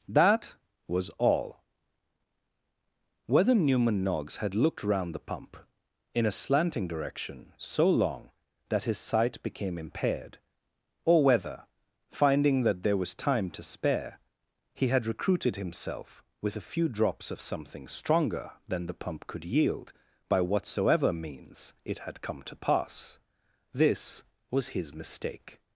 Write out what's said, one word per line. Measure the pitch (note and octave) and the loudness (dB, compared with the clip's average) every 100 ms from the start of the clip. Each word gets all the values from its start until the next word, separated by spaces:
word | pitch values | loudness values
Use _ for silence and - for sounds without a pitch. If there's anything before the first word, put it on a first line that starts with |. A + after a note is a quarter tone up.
| - | 2
That | B2 F#3 A3+ - - _ _ - | 4 4 4 -2 -20 _ _ -4
WAS | F2+ F#2 - | -2 -2 0
all. | A#2+ E2 G#1+ - _ _ _ _ _ _ _ _ _ _ _ _ _ _ _ _ - | 2 2 -2 -14 _ _ _ _ _ _ _ _ _ _ _ _ _ _ _ _ 2
Whether | C#3+ G3 | 4 6
Newman | A#3 D3 B2+ A#2 G2+ | 4 4 4 4 2
Noggs | F#2+ E2 D2+ - | 0 0 -4 -4
had | G#2 | -2
looked | G2 D3+ - | 2 0 0
round | G2+ G2 F2+ | 0 0 -2
the | D#2 | -8
pump, | - D#2 - - - _ _ _ _ | -8 -8 -10 -20 -20 _ _ _ _
in | A#2+ | 0
a | A2+ | 0
slanting | - - C#3 F3 C#3 F2 | 0 2 2 2 -2 -4
direction, | D#2+ D2 - - C2+ - _ | -4 -6 -8 -10 -12 -18 _
so | - - F3+ | -6 2 4
long, | D3 F2+ B1+ A#1 _ _ _ _ | 4 2 -2 -14 _ _ _ _
that | G#2+ | -2
his | A#2 G#2+ | 0 -2
sight | - A2 A#2+ - | 0 2 2 -2
became | G#2+ - G2 E2+ | -8 -4 -4 -4
impaired; | D#2+ - B2 D2+ A#1 - _ _ _ _ _ _ | -8 -2 -2 -2 -6 -18 _ _ _ _ _ _
or | - E3+ | 4 6
whether, | C3+ A2+ E2 C2 - _ _ _ _ | 6 4 0 -10 -14 _ _ _ _
finding | - C#3+ C#3+ C#3+ C3+ | 2 4 6 4 4
that | A#2 F#2 | 2 2
there | G#2 G2+ | 2 2
was | F2+ | 0
time | - - B2 F#2 | -2 0 0 -2
to | - | -4
spare, | F#2+ - D3 A#2 F2+ - _ _ _ _ _ | -6 -2 0 -2 -4 -14 _ _ _ _ _
he | - B2+ | -2 0
had | B2+ | 2
recruited | A2+ - - F#3 B2+ | 0 -2 0 2 0
himself | G2 F#2 - - A#1+ - - _ _ | -2 -4 -4 -4 -6 -10 -20 _ _
with | G#2 G#2 | -4 -4
a | - | -6
few | - E3 | -2 -2
drops | G#2+ G#2+ - - | 2 0 0 -8
of | F#2+ | -4
something | - F2+ D2 D2+ C2 | -4 -4 -6 -12 -8
stronger | - - E3 C#3 D#2 - - - | -6 2 2 2 -2 -8 -16 -6
than | F#2 F2 | -4 -4
the | |
pump | - - D#2+ - | -6 -6 -6 -8
could | E2 | -10
yield | E2 B2+ C3+ C2+ - - _ _ _ | -2 0 2 -2 -8 -20 _ _ _
by | F#2+ | 0
whatsoever | F2+ G2+ - - G2+ D#3+ C3 | 2 0 0 0 2 2 2
means | E2 D#2+ C2 - - - _ | -2 -6 -10 -16 -14 -14 _
it | - G2 | -8 -8
had | - - | -8 -10
come | - C#2 | -8 -8
to | - | -10
pass, | - - C#3 - - - - _ _ _ _ _ | -6 0 0 0 -6 -8 -14 _ _ _ _ _
this | B2 D3 G2 - - - _ _ | 0 2 2 -4 -6 -12 _ _
was | C3 - | -4 -2
his | F#2+ D#2 | -4 -6
mistake. | D#2 D#2+ - E2 - - - _ | -6 -4 -4 -6 -8 -20 -20 _